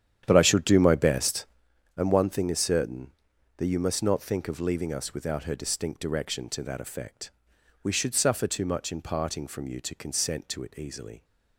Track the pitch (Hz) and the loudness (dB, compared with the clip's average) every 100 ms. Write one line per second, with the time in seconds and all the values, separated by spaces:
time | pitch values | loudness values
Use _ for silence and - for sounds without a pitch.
0 | _ _ - 90 85 98 82 95 90 80 | _ _ 6 8 8 4 6 8 8 6
1 | 82 65 - - - _ _ _ _ - | 4 2 -2 -4 -10 _ _ _ _ -4
2 | 95 95 98 - 90 85 - 85 62 64 | 2 2 2 -2 -2 -2 0 0 0 -8
3 | 65 _ _ _ _ - 90 90 90 - | -14 _ _ _ _ -4 -2 0 0 0
4 | 104 98 - 98 87 78 87 85 85 69 | 0 0 0 -4 -4 -4 -2 -2 -2 -4
5 | - - 82 76 82 69 71 - 82 - | -6 -6 -4 -4 -4 -6 -4 -4 -6 -6
6 | 80 78 - - 60 - 64 64 62 - | -4 -4 -4 -8 -8 -8 -6 -8 -8 -10
7 | 55 _ - _ _ _ _ _ 101 - | -12 _ -18 _ _ _ _ _ -4 -2
8 | 135 - 139 117 107 - 92 87 - 82 | -2 2 2 2 -2 -2 -2 -2 -4 -8
9 | - 82 80 - 71 - 67 64 - - | -4 -2 -2 -6 -8 -8 -8 -8 -10 -10
10 | 76 - - 80 - - 62 - 73 67 | -6 -4 -2 -4 -8 -10 -10 -10 -12 -10
11 | 55 57 _ _ _ | -14 -16 _ _ _